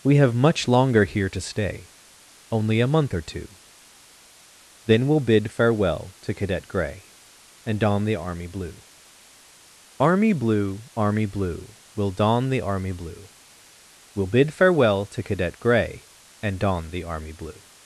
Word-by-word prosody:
We 140 +2 +5
have 140 -4 +6
much 145 +6 +3
longer 125 -4 +5
here 95 0 -2
to 95 - -8
stay, 90 - -6 0.6
Only 110 0 +1
a 120 - +3
month 145 -4 +1
or 90 - -3
two, - - -13 1.3
Then 110 +4 +4
we'll 155 +1 +4
bid 115 -4 +2
farewell 105 -5 0
to - - -5
cadet - - -5
gray, - - -6 0.5
And 105 -2 -2
don 105 -1 +1
the 110 0 0
army 90 -2 -9
blue. 90 -2 -11 1.2
Army 205 +6 +4
blue, 110 - -2
army 105 0 0
blue, 95 -5 -7 0.2
we'll 100 -1 -2
don 110 +7 +1
the 130 -2 0
army 95 -1 -4
blue, 85 -3 -14 0.9
We'll 100 - -1
bid 130 +10 +3
farewell 140 - +4
to 100 - -8
cadet 95 -5 -4
gray 120 -8 0 0.3
and 100 -4 -4
don 90 -5 -2
the 90 +1 -8
army 80 -1 -9
blue. 80 - -15
105 Hz, 150 wpm, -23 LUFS, 95-120 Hz, 1.3 s, have